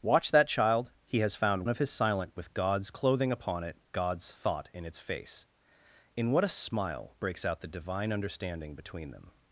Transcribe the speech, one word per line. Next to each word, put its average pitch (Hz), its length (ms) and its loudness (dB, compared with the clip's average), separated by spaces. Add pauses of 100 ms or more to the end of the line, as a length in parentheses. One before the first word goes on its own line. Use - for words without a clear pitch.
Watch 123 280 4
that 147 160 8
child! 117 440 2 (140)
He 123 140 2
has 107 160 2
found 98 320 2
of 117 100 0
his 139 140 0
silent 101 420 0
with - 200 -12
God's 98 360 0
clothing 131 440 2
upon 87 300 -4
it, 85 140 -8 (160)
God's 90 400 -2
thought 78 420 -4
in 85 120 -8
its 82 140 -10
face. - 480 -8 (680)
In 117 160 0
what 175 140 4
a - 20 -2
smile 90 720 -2
breaks 92 240 -2
out 85 160 -2
the 87 80 -10
divine 92 440 -4
understanding 90 600 -6
between 78 360 -12
them! 50 220 -18 (200)